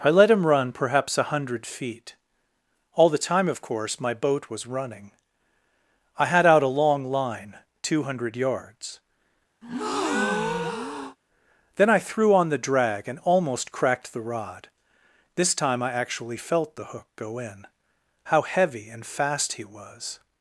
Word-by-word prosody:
I 145 - +5
let 200 +8 +8
him 195 -7 +4
run 135 -4 +3
perhaps 135 +2 0
a - - 0
hundred 135 -6 -4
feet. 115 -3 -10 0.8
All 165 +1 +7
the 145 -3 -1
time, 185 +2 +1
of 155 - -3
course, 110 0 -5
my 120 -2 -3
boat 140 +4 -2
was 110 -1 -8
running. 120 -6 -9 1.1
I - - +3
had 175 0 +4
out 155 -3 +8
a 135 0 -1
long 145 -3 +2
line, 110 -7 -4 0.3
two 155 -2 0
hundred 125 -4 -6
yards. 130 - -5 2.8
Then 200 +3 +6
I 205 - +7
threw 215 +3 +2
on 180 -3 +5
the 145 -2 -1
drag 120 -5 0
and 125 +3 -9
almost 175 -9 +1
cracked 125 - -1
the 120 - -7
rod. 110 -5 -9 0.7
This 175 -1 +3
time 125 -5 -1
I 125 - -2
actually 120 -1 -5
felt 160 +1 -2
the - - -12
hook 120 -2 -15
go 115 +1 -9
in. 105 -5 -12 0.6
How 155 -2 +4
heavy 145 - -1
and 115 0 -16
fast 145 +5 -1
he - - -12
was! - - -12
135 Hz, 155 wpm, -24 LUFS, 120-155 Hz, 2.8 s, let